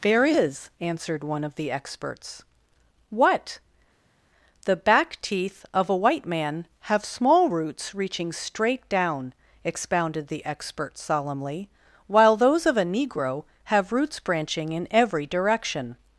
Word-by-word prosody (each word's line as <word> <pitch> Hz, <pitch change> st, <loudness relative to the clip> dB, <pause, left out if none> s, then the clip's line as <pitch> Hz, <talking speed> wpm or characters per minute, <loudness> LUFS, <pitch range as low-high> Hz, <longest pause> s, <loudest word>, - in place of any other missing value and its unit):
"There 225 Hz, +5 st, +5 dB
is," 165 Hz, -, +1 dB
answered 165 Hz, -3 st, -5 dB
one 150 Hz, 0 st, -4 dB
of 150 Hz, -1 st, -6 dB
the 155 Hz, -3 st, -4 dB
"experts." 135 Hz, 0 st, -8 dB, 0.7 s
"What?" -, -, +3 dB, 1.1 s
"The 190 Hz, -, +3 dB
back 220 Hz, -, +4 dB
teeth 195 Hz, -1 st, -4 dB
of 190 Hz, 0 st, +2 dB
a 195 Hz, -, +2 dB
white 235 Hz, -, +2 dB
man 165 Hz, -1 st, -3 dB, 0.2 s
have 210 Hz, 0 st, 0 dB
small 320 Hz, +8 st, +5 dB
roots 160 Hz, -, -4 dB
reaching 185 Hz, -3 st, -4 dB
straight 225 Hz, +9 st, -2 dB
down," 160 Hz, -10 st, -1 dB, 0.3 s
expounded 165 Hz, -3 st, -2 dB
the 155 Hz, -1 st, -7 dB
"expert" 150 Hz, 0 st, -7 dB
solemnly, 145 Hz, +4 st, -4 dB, 0.4 s
"while 220 Hz, +2 st, +7 dB
those 285 Hz, +8 st, +5 dB
of 315 Hz, -8 st, +3 dB
a 200 Hz, -, +4 dB
negro 175 Hz, -, -3 dB, 0.2 s
have 205 Hz, -1 st, +2 dB
roots 285 Hz, +5 st, 0 dB
branching 160 Hz, -2 st, -3 dB
in 170 Hz, +2 st, -5 dB
every 215 Hz, -10 st, +3 dB
direction." 180 Hz, -, -1 dB
180 Hz, 135 wpm, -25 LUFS, 155-220 Hz, 1.1 s, while